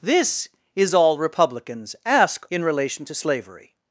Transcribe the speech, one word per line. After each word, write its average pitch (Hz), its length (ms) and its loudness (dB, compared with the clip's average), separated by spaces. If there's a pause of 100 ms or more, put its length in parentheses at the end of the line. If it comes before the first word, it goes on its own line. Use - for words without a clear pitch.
This 302 460 0 (260)
is 190 200 0
all 160 240 4
Republicans 127 760 -2 (100)
ask 233 440 2
in 175 160 -4
relation 143 400 -2
to 156 80 -16
slavery. 107 640 -6 (140)